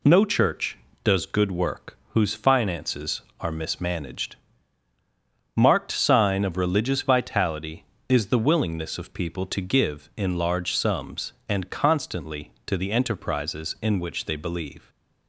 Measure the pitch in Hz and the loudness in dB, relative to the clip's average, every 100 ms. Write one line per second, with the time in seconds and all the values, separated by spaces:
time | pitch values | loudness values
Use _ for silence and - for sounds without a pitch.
0 | 143 180 214 - 95 76 - - _ _ | 8 6 6 2 0 0 -8 -8 _ _
1 | - 95 - 101 101 90 85 - - - | 0 0 0 0 2 2 -2 -2 -14 -20
2 | _ 113 104 - 135 131 104 85 - 73 | _ 0 0 2 2 4 0 -2 -6 -8
3 | 76 - _ _ 85 80 78 - 87 85 | -8 -8 _ _ -6 -4 -6 -4 -4 -4
4 | 67 62 - - _ _ _ _ _ _ | -6 -10 -10 -12 _ _ _ _ _ _
5 | _ _ _ _ _ - 123 190 - - | _ _ _ _ _ 4 4 4 0 -2
6 | - 127 101 98 98 85 90 98 120 135 | 4 4 4 2 0 0 2 2 2 -2
7 | - 127 127 107 90 78 80 80 _ _ | 2 0 0 -2 0 -2 -8 -12 _ _
8 | _ 127 98 120 117 165 92 82 80 - | _ 2 4 0 2 2 0 -4 -6 -8
9 | 80 - 85 92 92 - 92 135 92 76 | -10 -6 -4 -4 -4 -4 0 0 0 -4
10 | - - 95 87 85 90 90 - 110 85 | -14 -4 -2 0 0 0 -2 -2 0 -2
11 | 67 - - _ - 101 92 - 147 160 | -4 -10 -10 _ -4 -4 -4 0 0 0
12 | - 87 78 76 73 _ - 92 98 113 | -2 -8 -6 -10 -10 _ -4 -2 0 0
13 | 123 98 - 76 76 78 78 - 110 101 | 0 -4 -2 -4 -4 -8 -10 -4 0 0
14 | 85 - - 76 85 87 82 - _ _ | -2 -6 -6 -4 -4 -4 -6 -12 _ _
15 | _ _ | _ _